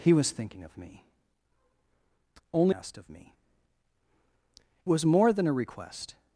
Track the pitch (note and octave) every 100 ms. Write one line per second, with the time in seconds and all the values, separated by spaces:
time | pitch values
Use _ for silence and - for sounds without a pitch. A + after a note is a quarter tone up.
0 | E3+ D#3+ C3+ - G#2+ F#2+ E2 - F2+ F#2
1 | _ _ _ _ _ _ _ _ _ _
2 | _ _ _ _ _ E3 F#3 F#3+ - -
3 | F#2 D#2 - _ _ _ _ _ _ _
4 | _ _ _ _ _ - _ _ F3+ D#3+
5 | D#3+ F3 A#3 G3+ E3+ C3 A#2 - F2 -
6 | - - _